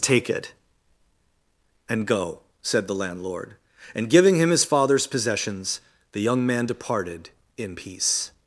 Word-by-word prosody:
"Take - - +3
it - - -5 1.3
and 110 -2 -3
go," - - -2 0.2
said - - 0
the 100 - -4
landlord. 90 -1 -7 0.4
And 110 +1 -4
giving 180 +5 +8
him 165 0 +4
his 170 -2 +5
father's 135 -1 +3
possessions 110 -7 -2 0.3
the 105 - -5
young 125 +3 +1
man 120 -1 0
departed 95 -9 -6 0.3
in 90 - -9
peace. 90 +2 -1
115 Hz, 135 wpm, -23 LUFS, 95-135 Hz, 1.3 s, giving